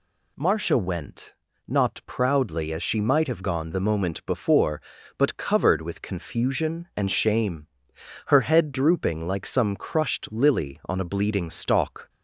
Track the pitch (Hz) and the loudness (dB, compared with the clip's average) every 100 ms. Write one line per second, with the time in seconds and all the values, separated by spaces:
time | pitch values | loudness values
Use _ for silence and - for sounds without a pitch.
0 | _ _ _ - 156 214 - 139 92 87 | _ _ _ -4 -2 0 2 0 2 -4
1 | 69 - - _ _ _ - 139 123 - | -6 -14 -18 _ _ _ -4 0 0 -2
2 | - - 127 139 113 80 78 80 - 110 | -14 -2 0 2 0 -2 -4 -4 -2 0
3 | 107 147 156 92 95 85 80 92 101 104 | 2 0 0 -2 -2 -2 -2 -2 0 0
4 | 92 80 - 87 - 151 80 76 - - | 0 -4 -4 -4 4 4 4 -2 -10 -20
5 | - - 139 - - 208 123 80 80 - | -20 -2 -2 -2 -2 2 4 2 -2 -8
6 | - 92 - 117 123 131 160 165 170 - | -6 -6 -4 -2 -2 0 -4 -4 -8 -2
7 | 98 - 107 110 107 82 76 _ _ _ | -2 2 2 2 0 -4 -12 _ _ _
8 | - - - 139 113 160 156 131 143 175 | -20 -20 2 2 6 2 4 0 2 4
9 | 95 80 85 98 - - 107 98 - 156 | 0 0 -2 -2 0 0 2 -2 -2 -2
10 | 151 - - 110 143 107 69 69 - 92 | -2 -4 -6 2 2 2 -4 -8 -4 -4
11 | 87 98 104 98 85 - - 104 73 - | -2 0 0 0 -2 -6 0 0 0 -6
12 | - _ | -20 _